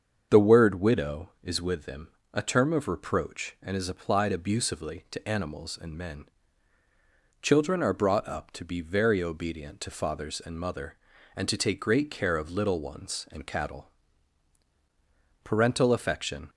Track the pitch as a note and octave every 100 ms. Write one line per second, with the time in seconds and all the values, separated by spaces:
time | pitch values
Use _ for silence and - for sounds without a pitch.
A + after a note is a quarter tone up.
0 | _ _ _ A2 G#2 A#2 A2 F#2 G2+ A2+
1 | D2 D2 F2+ _ - E2 F2 F2 C#2+ C2+
2 | D#2 _ _ B2 - B2+ C#3 D#3+ G#2 E2+
3 | - F#2+ D2+ - - - - G2 F#2 F#2
4 | - G2+ G#2 F#2 F#2 A2 - D#2 D#2 E2+
5 | _ - - G#2+ D#2+ D2+ - - F2 D#2
6 | F2+ D2 - _ _ _ _ _ _ _
7 | _ _ _ _ - D3 D3+ F#3 B2+ F#2+
8 | G2+ G#2 - D#2 - - E2+ F2 D#2+ G2+
9 | A2+ G2+ E2+ D#2 E2 D#2 D2 D2+ - -
10 | D#2+ D2+ D2+ - E2+ E2 F2+ F2 C#2+ _
11 | _ - - - - - A2 F2+ - B2
12 | D3 - F#2+ E2 D#2+ F2+ G#2 F2 C#2 -
13 | F#2+ - - E2 - E2+ D2 C2+ - _
14 | _ _ _ _ _ _ _ _ _ _
15 | _ _ _ _ - G#2+ A#2 - B2+ A#2
16 | - E2 - C#2+ D#2